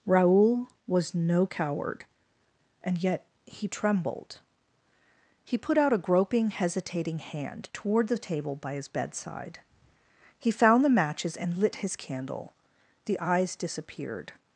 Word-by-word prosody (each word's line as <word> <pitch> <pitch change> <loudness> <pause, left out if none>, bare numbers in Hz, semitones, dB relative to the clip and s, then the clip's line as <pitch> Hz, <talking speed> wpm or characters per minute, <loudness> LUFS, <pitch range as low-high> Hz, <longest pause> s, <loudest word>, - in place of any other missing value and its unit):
Raoul 195 +7 +6 0.2
was 180 -1 +1
no 175 +1 +3
coward; 155 -6 -4 0.8
and 180 0 -1
yet 180 -1 -1 0.2
he 210 - -7
trembled. 205 -2 -2 1.0
He 245 - -2
put 310 -1 0
out 285 -3 +5
a 225 - +3
groping, 190 +6 +3
hesitating 175 -4 -3
hand 150 -3 -9
toward 220 +2 +1
the 240 0 0
table 150 -9 -5
by 140 -1 -8
his 140 0 -7
bedside. - - -7 0.8
He 240 - +1
found 225 +3 +7
the 295 - +5
matches 170 - +2
and 175 +1 -4
lit 215 +2 +2
his 195 -2 -4
candle. 130 -1 -8 0.5
The 200 -3 -1
eyes 180 +1 +1
disappeared. 160 -3 -8
180 Hz, 130 wpm, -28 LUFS, 165-215 Hz, 1.0 s, found